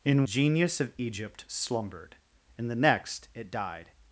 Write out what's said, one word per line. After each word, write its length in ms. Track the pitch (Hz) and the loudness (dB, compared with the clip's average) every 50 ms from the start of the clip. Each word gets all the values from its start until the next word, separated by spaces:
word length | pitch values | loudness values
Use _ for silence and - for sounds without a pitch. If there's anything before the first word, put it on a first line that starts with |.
| _ | _
In 220 | 143 139 139 | 6 6 6
genius 580 | 139 98 98 131 143 151 156 160 175 170 170 - | 4 4 2 2 2 4 4 4 2 0 0 -2
of 140 | 143 117 - - | -4 -4 -4 -6
Egypt 480 | 123 117 107 101 107 101 - - - - | -6 -6 -6 -6 -10 -10 -12 -18 -16 -12
slumbered, 680 | - - - - 123 113 107 95 92 82 80 - - _ _ _ _ _ _ _ - - | -8 -8 -4 -2 -2 -4 -4 -6 -10 -12 -16 -18 -20 _ _ _ _ _ _ _ -10 -8
in 100 | 117 117 | -6 -4
the 80 | 117 | 0
next 520 | 117 139 156 120 98 - - - - - - - | 4 6 6 6 4 0 -8 -12 -12 -14 -16 -14
it 160 | 117 113 92 | -14 -12 -8
died. 360 | 120 113 101 90 85 82 82 - _ _ - - | -6 -6 -6 -6 -8 -12 -14 -20 _ _ -20 -20